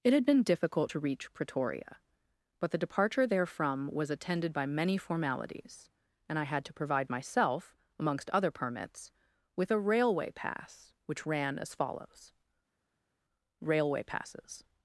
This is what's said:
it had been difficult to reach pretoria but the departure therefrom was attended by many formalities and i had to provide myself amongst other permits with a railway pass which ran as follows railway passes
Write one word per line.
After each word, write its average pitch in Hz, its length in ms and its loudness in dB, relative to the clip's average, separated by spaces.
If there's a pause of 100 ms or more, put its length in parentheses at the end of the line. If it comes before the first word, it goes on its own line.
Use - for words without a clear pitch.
it 247 100 6
had 277 120 4
been 285 160 8
difficult 165 500 2
to 156 100 -4
reach 139 340 -2
pretoria - 640 -4 (600)
but 170 100 -2
the - 80 -2
departure 202 500 2
therefrom 151 640 0
was 147 200 -2
attended 165 420 -2
by 139 140 -2
many 165 320 0
formalities - 880 -4 (400)
and 156 80 -2
i 151 60 0
had 143 220 -2
to - 80 -14
provide 139 360 0
myself 135 680 0 (240)
amongst 147 300 0
other 190 220 2
permits - 600 -8 (440)
with 180 160 -2
a 220 80 2
railway 208 540 2
pass - 640 -10 (120)
which - 220 -6
ran 143 320 -2
as - 160 -10
follows - 560 -6 (1300)
railway 147 440 0
passes - 600 -10 (200)